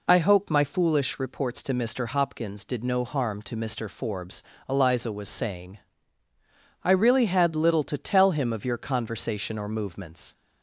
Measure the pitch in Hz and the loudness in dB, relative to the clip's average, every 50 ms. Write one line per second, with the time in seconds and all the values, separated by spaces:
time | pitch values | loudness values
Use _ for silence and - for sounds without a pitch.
0 | _ - 180 180 151 180 208 202 202 - 156 143 147 - - 185 175 165 156 147 | _ 4 4 4 6 6 4 4 4 2 2 2 2 2 0 0 2 2 2 2
1 | 131 - - - 135 127 - - 143 123 - - - - 127 123 120 113 - - | 0 -2 -4 -6 -6 -6 -4 -4 -4 -4 -4 -6 -4 -2 -2 -2 -2 -4 -4 -4
2 | 120 120 131 143 139 - - - 120 101 101 104 - - 127 110 117 127 123 127 | -6 -2 0 0 0 -2 -2 -8 -8 -8 -8 -10 -6 -6 -6 -4 -2 -2 -2 -2
3 | 123 - - 143 127 113 101 104 104 - 117 110 113 110 - - 113 98 - - | -2 -2 -2 -2 -2 -2 -4 -6 -8 -6 -6 -4 -4 -6 -6 -6 -8 -8 -8 -6
4 | 135 113 101 92 87 90 - - _ - - - - - 135 139 135 127 127 120 | -6 -4 -4 -4 -6 -8 -12 -16 _ -20 -20 -20 -8 -4 0 2 2 2 2 0
5 | - 117 104 104 101 - - - 127 107 92 87 90 90 101 - _ _ _ _ | -2 -4 -6 -6 -8 -8 -6 -6 -4 -4 -4 -8 -12 -14 -16 -18 _ _ _ _
6 | _ _ _ _ _ _ _ _ _ _ _ _ _ _ _ _ _ 170 190 180 | _ _ _ _ _ _ _ _ _ _ _ _ _ _ _ _ _ 2 4 6
7 | 214 240 262 262 247 185 180 185 175 170 160 156 156 170 170 160 143 - 151 135 | 6 4 6 4 2 2 4 2 2 2 2 2 2 4 4 4 0 0 -4 -6
8 | _ - - 190 190 196 160 151 127 120 113 107 - 123 120 117 - - 139 123 | _ 2 4 6 6 6 4 0 0 0 -2 -2 -2 -2 -4 -4 -2 -2 -2 -2
9 | 120 110 117 - - 117 107 101 - - 110 110 104 104 110 110 107 98 - - | 0 -2 -6 -4 -4 -4 -4 -4 -4 -6 -4 -4 -4 -4 -2 -2 -4 -4 -6 -8
10 | 92 80 82 - - - _ _ _ _ _ _ | -10 -10 -12 -16 -18 -20 _ _ _ _ _ _